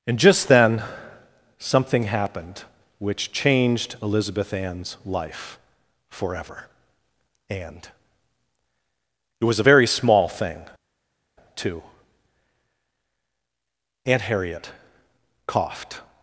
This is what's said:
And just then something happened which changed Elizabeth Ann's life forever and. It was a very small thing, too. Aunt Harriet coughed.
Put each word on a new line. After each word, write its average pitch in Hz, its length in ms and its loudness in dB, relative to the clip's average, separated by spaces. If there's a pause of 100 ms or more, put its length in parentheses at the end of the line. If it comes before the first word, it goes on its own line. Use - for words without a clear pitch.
And 120 100 -2
just 185 300 6
then 113 360 6 (760)
something 131 440 0
happened 101 600 -6 (360)
which 101 320 -6
changed 123 680 0
Elizabeth 104 520 -2
Ann's 92 520 -8
life 87 540 -8 (500)
forever - 580 -10 (840)
and. 87 380 -12 (1500)
It 113 60 0
was 113 140 2
a 107 40 0
very 131 260 8
small 104 400 2
thing, 82 300 -8 (1000)
too. 85 260 -6 (2250)
Aunt 127 160 2
Harriet 92 480 -4 (760)
coughed. - 540 -4 (220)